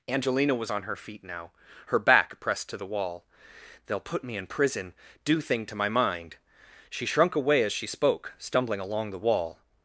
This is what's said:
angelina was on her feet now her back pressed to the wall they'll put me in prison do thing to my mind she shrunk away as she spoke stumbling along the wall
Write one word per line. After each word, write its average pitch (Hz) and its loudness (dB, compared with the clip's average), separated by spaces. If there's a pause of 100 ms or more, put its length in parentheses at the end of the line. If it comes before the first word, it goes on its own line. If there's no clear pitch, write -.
angelina 131 2
was 113 -4
on 101 -4
her 101 -6
feet - -14
now 87 -10 (360)
her 120 2
back 110 4
pressed - -4
to 110 -10
the 98 -8
wall 95 -6 (600)
they'll 101 -4
put - -6
me 120 -8
in 95 -8
prison 110 -2 (320)
do 151 2
thing 117 -2
to 107 -12
my 104 0
mind 92 0 (520)
she - -6
shrunk 170 4
away 139 4
as 104 0
she - -6
spoke - 0
stumbling 113 -2
along 107 -4
the 95 -8
wall 92 2 (240)